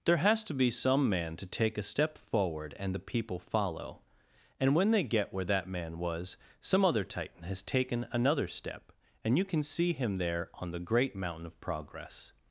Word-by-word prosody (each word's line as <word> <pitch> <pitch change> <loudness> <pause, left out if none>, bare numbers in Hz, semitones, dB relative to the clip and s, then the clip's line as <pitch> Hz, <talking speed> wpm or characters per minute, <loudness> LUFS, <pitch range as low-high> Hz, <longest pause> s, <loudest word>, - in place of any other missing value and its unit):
There 170 0 +6
has 215 +7 +4
to 155 - -4
be 130 -2 +4
some 130 +2 +3
man 85 -4 -1
to 95 - -7
take 110 +4 0
a 105 - -1
step 150 +9 +2
forward 80 -8 -2
and 95 -1 -2
the - - -2
people 110 0 -3
follow; 95 -1 -3 0.6
and 135 +1 +4
when 185 +7 +5
they 220 -4 +5
get 110 -6 0
where 95 -1 -3
that 95 0 +1
man 85 -3 -5
was, 85 +1 -3 0.2
some - - +3
other - - +4
Titan - - -8
has 95 +2 -3
taken 120 +1 0
another 130 - +2
step, - - -9 0.3
and 115 +5 +3
you 190 - +3
can 170 -5 0
see 170 +4 +2
him 120 -10 -1
there 85 -2 -1
on 90 -1 -6
the 85 - -5
great 115 +8 +2
mountain 85 -3 -5
of 85 -1 -14
progress. 75 -4 -8
105 Hz, 200 wpm, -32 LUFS, 90-135 Hz, 0.6 s, There